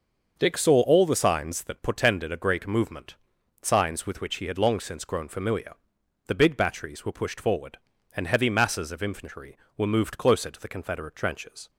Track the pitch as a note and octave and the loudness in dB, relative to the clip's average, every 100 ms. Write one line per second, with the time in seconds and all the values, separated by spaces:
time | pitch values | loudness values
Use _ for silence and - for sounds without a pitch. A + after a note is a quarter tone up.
0 | _ _ _ _ F3 - - C3+ A#2+ E3+ | _ _ _ _ 0 2 6 6 8 6
1 | F3 C3 G2+ D#2+ D2+ E2+ - - - - | 6 4 2 2 -2 -8 -10 -6 -6 2
2 | B2 F#2+ D#2+ F2 F#2+ F2+ G2+ A2 A2 F2 | 2 2 -4 -2 0 0 0 -2 -2 -6
3 | - - _ _ _ _ - A2 E2+ E2 | -16 -20 _ _ _ _ 2 2 2 -2
4 | - - F2+ - F2+ F2+ A2 G#2 - E2 | -8 -6 -6 -4 -6 2 2 2 -6 -12
5 | - F2+ D#2 - G2 G2+ - - _ _ | -6 -6 -6 -4 -2 -2 -4 -20 _ _
6 | _ _ - F#2+ D#3+ C#3 F2+ - D#2 D2 | _ _ -10 2 2 4 -2 -2 -12 -8
7 | G#2+ - G#2 - A#2 F2 C2+ - _ _ | -8 -4 -6 -2 0 0 -4 -18 _ _
8 | _ - F2 A#2+ B2 G#2 A#2 - D2+ D#2+ | _ -8 0 2 2 2 0 0 -6 -6
9 | G2+ F#2+ - - C#2 - _ - G#2 A2 | -6 -6 -12 -16 -18 -20 _ -4 2 2
10 | G#2 - C3 A2 D#2 - - G2 - E2 | 0 2 4 4 0 -12 -12 -10 -8 -8
11 | D#2 - F#2+ - - - - | -8 -4 -4 -4 -14 -16 -20